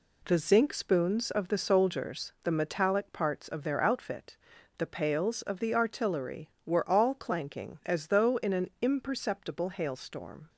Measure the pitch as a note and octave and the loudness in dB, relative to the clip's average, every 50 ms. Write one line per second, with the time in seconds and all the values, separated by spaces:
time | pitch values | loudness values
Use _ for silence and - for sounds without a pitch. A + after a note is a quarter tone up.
0 | _ _ _ _ - - F3+ E3 - - G3 A3 C#4+ C#4+ - - - - F#3+ F3 | _ _ _ _ -2 0 0 0 4 6 6 6 6 4 0 -8 2 2 4 4
1 | E3+ F3+ G3+ A3+ A#3 - - G#3 F#3 F3+ G#3 F#3+ - - G3 F#3 F#3+ F#3 - C3+ | 4 2 0 -2 -2 -2 -2 -4 -2 -2 -4 -4 2 4 6 6 6 4 2 -2
2 | - - A#2+ - - - _ _ _ F3+ D#3+ D#3 D#3 D3+ - - G3 F#3+ F#3+ G3+ | -6 -6 -8 -10 -12 -12 _ _ _ 0 0 0 0 -2 0 0 0 2 2 0
3 | G3+ _ - - E3+ D3+ D3 - - - - D#3 C#3 D#3 C#3+ - - F#3 B3+ - | -4 _ -6 -2 -2 -2 -2 -4 -8 -10 -10 -6 -4 -2 -2 2 2 2 0 0
4 | - - - - - - - _ _ _ - - - _ _ - E3 - - - | -4 -8 -10 -8 -10 -18 -20 _ _ _ -20 -20 -20 _ _ -8 -8 -6 -4 -2
5 | D#3+ D3+ D3 D3+ F3+ A3 A3+ - - - G3 F3+ A3+ A3+ A3+ A#3 A#3 A3 - - | -2 0 0 0 0 -2 -4 -4 -6 -6 -4 -4 -2 0 0 0 0 0 -2 -2
6 | A#3 G3+ F3 C#3+ B2+ B2+ C3+ - D#3 _ _ _ _ - E3+ F3 - - F3+ G3+ | -2 -2 -2 -2 -4 -6 -8 -10 -12 _ _ _ _ 0 0 0 2 4 4 4
7 | A3+ B3+ C4+ _ - - F#3 E3+ - D3+ - A#2+ F#2+ - - D3 _ - F3+ D#3+ | 4 4 0 _ -4 -4 -2 -2 -2 -6 -6 -8 -8 -10 -12 -10 _ -2 -2 -2
8 | D3+ - G3+ G3+ A3+ A#3+ C4 - - G3 F#3+ F#3 F#3 - _ _ - B3+ C#4 C4+ | 0 2 4 4 4 4 2 0 0 0 0 0 -2 -4 _ _ 0 0 0 0
9 | - C4+ C4+ - - A#3+ G3 - _ - D3 - F3 F#3 F3 - E3 C#3+ C3 - | -2 -6 -6 -4 -2 -4 -4 -4 _ -8 -4 -4 -4 -4 -2 -4 -4 -4 -4 -8
10 | - - - C#3+ F2+ E2+ - - D#3 - _ | -10 -12 -10 -10 -10 -10 -14 -16 -18 -20 _